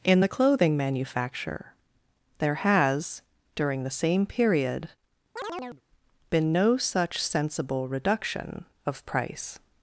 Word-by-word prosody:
In 185 0 +7
the 195 +1 +5
clothing 255 - +4
manufacture 130 -2 -4 0.6
there 150 -1 0
has, 160 -7 +2 0.3
during 140 -3 -1
the 135 +1 -4
same 180 +5 +2
period, 165 - +1 1.4
been 160 -1 +2
no 205 +9 +4
such 180 -8 0
sensible 135 -4 -2
reduction 135 - -3 0.2
of - - -5
price. - - -4
160 Hz, 105 wpm, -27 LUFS, 135-190 Hz, 1.4 s, In